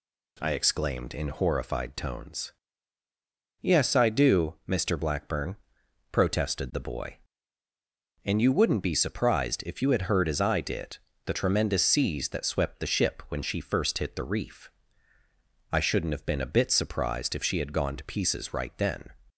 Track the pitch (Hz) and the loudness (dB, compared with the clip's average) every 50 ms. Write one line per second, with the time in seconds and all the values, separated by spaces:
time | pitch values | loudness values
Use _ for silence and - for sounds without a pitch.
0 | _ _ _ _ _ _ _ - 67 78 76 67 - - - - 78 73 65 62 | _ _ _ _ _ _ _ -6 -4 -2 -2 0 0 -2 0 0 -2 -2 -2 -4
1 | 62 62 - 67 78 71 69 - 95 87 73 67 62 - 69 62 62 58 - - | -8 -8 -6 -4 -4 -4 -2 0 0 0 0 0 -2 -2 -4 -4 -4 -6 -8 -6
2 | - 69 62 57 55 - - - - - _ _ _ _ _ _ _ _ _ _ | -6 -6 -6 -6 -10 -10 -10 -10 -12 -12 _ _ _ _ _ _ _ _ _ _
3 | _ _ _ _ _ _ _ _ _ _ _ _ - 180 180 151 131 - - 135 | _ _ _ _ _ _ _ _ _ _ _ _ 2 4 4 4 4 4 4 4
4 | 120 113 110 127 143 139 101 90 82 76 - _ _ - 92 85 - - 90 76 | 4 4 6 6 6 8 8 6 4 0 -4 _ _ -2 -2 0 0 -2 -2 0
5 | 85 78 76 71 - _ 78 73 71 82 101 - _ _ _ _ _ _ _ _ | 0 -2 -2 -2 -4 _ -2 -2 -2 -4 -6 -10 _ _ _ _ _ _ _ _
6 | _ _ - 117 95 82 - 85 73 - - - 67 64 - 69 67 65 60 57 | _ _ 2 2 4 4 2 0 -2 -2 -2 -6 -6 -4 -4 -6 -6 -4 -6 -6
7 | 50 - - _ _ _ _ _ _ _ _ _ _ _ _ _ _ _ _ _ | -8 -8 -10 _ _ _ _ _ _ _ _ _ _ _ _ _ _ _ _ _
8 | _ _ _ _ _ 98 101 107 113 131 131 165 226 208 139 101 - 92 78 - | _ _ _ _ _ 0 2 4 4 4 6 4 4 4 4 0 0 0 0 0
9 | - - - - 123 123 104 73 64 58 - - - 87 - - 131 139 131 104 | -2 -2 -2 0 2 2 2 2 0 -2 -4 -6 -6 -8 -4 -2 0 2 2 0
10 | 92 90 107 92 90 78 73 90 98 107 107 87 76 - 62 52 50 - - - | 2 2 2 2 4 2 2 2 2 2 2 0 -2 -2 -6 -6 -6 -10 -14 -18
11 | _ _ _ _ _ - - - - 92 98 104 110 104 95 92 - - - 147 | _ _ _ _ _ -6 -4 0 2 2 4 4 4 2 2 2 2 2 2 2
12 | 139 101 78 69 - - - - - - - - 87 - - _ 78 73 - - | 2 0 0 -2 -4 -4 -6 -4 -4 -2 0 0 0 0 -2 _ -6 -4 0 2
13 | 127 - - - - - 73 73 71 - - 87 - _ - 90 73 - - - | 0 0 0 -6 -10 -6 -6 -6 -4 -4 -6 -6 -4 _ -2 0 0 -2 -2 -4
14 | 78 71 - - 62 67 104 110 - - - - - - _ _ _ _ _ _ | -6 -4 -4 -6 -4 -2 -2 -4 -4 -6 -14 -20 -20 -20 _ _ _ _ _ _
15 | _ _ _ _ _ _ _ _ _ _ _ _ _ _ - 78 76 - - 101 | _ _ _ _ _ _ _ _ _ _ _ _ _ _ 0 0 0 2 0 0
16 | 80 80 76 71 - - 78 69 67 65 - 113 131 - - - 85 - - - | 0 0 -4 -2 -2 -2 -2 -2 -2 0 2 0 2 2 0 -2 -2 -2 -4 -2
17 | 65 60 58 58 - - - 76 - - - 85 73 71 76 82 71 69 69 69 | -2 -2 -2 -4 -4 -6 -6 -4 -4 -2 -2 -2 -2 -2 -2 -2 -2 -2 -4 -6
18 | - - - 107 92 - - 58 - - - 65 64 60 _ - 101 98 - 50 | -10 -6 -4 -2 -2 -2 -2 -4 -6 -6 -6 -6 -6 -6 _ -2 -2 -2 -2 -4
19 | - - - - - - _ | -12 -18 -20 -20 -20 -20 _